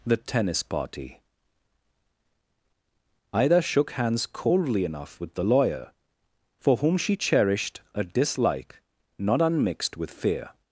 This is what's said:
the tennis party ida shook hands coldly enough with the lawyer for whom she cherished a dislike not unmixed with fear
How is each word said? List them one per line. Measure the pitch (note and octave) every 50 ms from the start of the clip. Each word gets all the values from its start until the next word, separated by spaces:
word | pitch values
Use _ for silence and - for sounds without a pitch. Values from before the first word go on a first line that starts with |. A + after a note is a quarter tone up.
| _
the | A#2+ A#2
tennis | A2+ _ - - B2 G2+ F#2 E2 - -
party | _ E2+ D2+ C2 - - D#2 C2+ B1+ - _ _ _ _ _ _ _ _ _ _ _ _ _ _ _ _ _ _ _ _ _ _ _ _ _ _ _ _ _ _ _ _ _ _ _ _ _ _ _ _ _ _ _ -
ida | G2+ B2 D3 E3+ F3
shook | D#3 - - C#3 D3 -
hands | - - A#2+ A#2 A#2 A#2 -
coldly | - - - - A#2 F3 F#3+ F3 C#3 A2+ G2+ F2+
enough | E2 D#2 D2 C#2+ - - -
with | - - _
the | -
lawyer | F2+ G#2 A#2+ C3+ C3+ G2 D2+ C2 A#1+ - _ _ _ _ _ _ _ _ _ _ _ _ _ _
for | - C#3+ B2+
whom | A2+ C#3 D#3+ F3+ F3
she | - - G3+
cherished | G3 - - - C3 G#2+ G2 G2 G2+ - - _ - _ _ -
a | G#2 G2+
dislike | F2 _ B2 D3 D3 - - A#2+ F#2 D2 C2+ C2 _ - - _ _ _ _ _ _ _ -
not | G2 G2+ A2+ C#3+
unmixed | E3 E3 E3 D#3+ A#2+ F#2 E2 _ - - - E2
with | E2 -
fear | - - - G#2 E2 C#2 - - - _ _ _